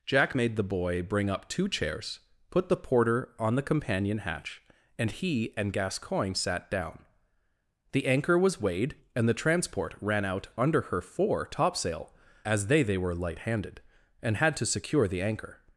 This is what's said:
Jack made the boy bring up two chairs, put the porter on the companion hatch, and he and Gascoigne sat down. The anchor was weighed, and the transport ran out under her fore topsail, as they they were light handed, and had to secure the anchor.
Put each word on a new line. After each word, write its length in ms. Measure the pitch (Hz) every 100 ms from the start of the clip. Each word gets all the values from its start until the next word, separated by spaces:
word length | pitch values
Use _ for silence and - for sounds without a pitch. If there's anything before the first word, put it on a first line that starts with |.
Jack 300 | - 135 156
made 220 | 135 117 110
the 80 |
boy 380 | 98 95 87 90
bring 280 | 90 104 101
up 180 | 92 -
two 200 | - 196
chairs, 520 | - 78 78 - - _ _ _
put 200 | 180 185
the 60 | 175
porter 580 | - 123 113 117 - -
on 180 | 110 127
the 60 |
companion 580 | 135 151 - 98 101 107
hatch, 420 | 90 78 - - _ _ _ -
and 140 | 113
he 420 | - 185 127 117 -
and 180 | 101
Gascoigne 600 | 101 98 - - 185 101
sat 380 | 92 - 87 -
down. 340 | 98 80 - _ _ _ _ _ _ _ _ _
The 140 | 139 135
anchor 320 | 131 147 175
was 220 | 190 185
weighed, 360 | 101 87 127 - _
and 140 | - 113
the 60 |
transport 600 | 113 156 170 170 - 80 -
ran 240 | 101 104
out 240 | 98 95 - -
under 260 | 139 156
her 180 | - 90
fore 460 | - - 202 87 73
topsail, 680 | - 170 175 92 78 - - - _
as 220 | 107 107 98
they 160 | 156
they 160 | 107 95
were 160 | 90
light 260 | 85 87 78
handed, 400 | - 113 80 - - _ _ _
and 140 | 117 104
had 200 | 160 147
to 80 | 113
secure 420 | 104 - 151 101
the 140 | 92
anchor. 400 | 101 110 - - _